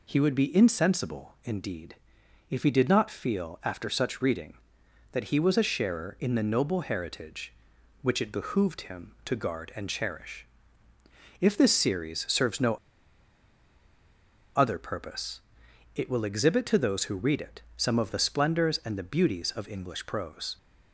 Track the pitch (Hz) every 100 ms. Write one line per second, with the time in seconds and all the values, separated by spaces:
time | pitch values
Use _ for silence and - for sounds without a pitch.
0 | - 143 147 131 135 180 233 - 175 185
1 | - 139 - - - 104 98 82 80 -
2 | _ _ _ - _ 131 151 131 127 196
3 | - - 135 101 82 85 117 98 110 -
4 | 127 - 131 98 76 - _ _ _ _
5 | - 131 104 143 175 190 214 - 101 85
6 | 87 - 131 117 107 113 147 185 147 101
7 | 85 - 80 82 - - - - - _
8 | 127 - 107 104 - 196 196 - - 92
9 | 95 - - 117 101 82 82 - 101 -
10 | 104 78 - - - _ _ _ - _
11 | _ - - - 190 - 277 - - 92
12 | 80 80 - - 127 - 123 - _ _
13 | _ _ _ _ _ _ _ _ _ _
14 | _ _ _ _ _ - 127 92 - 87
15 | 78 - - - _ - - - - -
16 | 131 123 107 104 135 220 - 208 120 98
17 | - 98 120 147 - - - - - 117
18 | 107 - - - 147 165 160 151 113 98
19 | 92 147 170 87 85 - 101 98 90 82
20 | - 110 85 - - - _ _ _